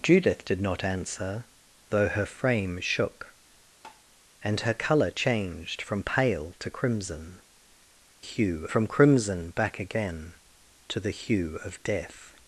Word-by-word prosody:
Judith 175 +3 +6
did 95 - 0
not 95 -2 -2
answer, 95 +3 -4 0.4
though 105 -1 +4
her 100 -1 0
frame 100 -8 0
shook, 90 - -1 1.1
and 105 0 0
her 115 +1 +1
colour 150 +5 +3
changed 95 -9 -1
from 100 -2 -3
pale 100 - +1
to - - -7
crimson, 95 - -4 0.8
hue 85 -7 -2
from 110 -2 +2
crimson 105 - +5
back 110 +3 -1
again 90 -5 -5 0.6
to - - -2
the - - -2
hue 85 -8 -2
of - - -11
death. - - -5
100 Hz, 125 wpm, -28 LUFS, 90-115 Hz, 1.1 s, Judith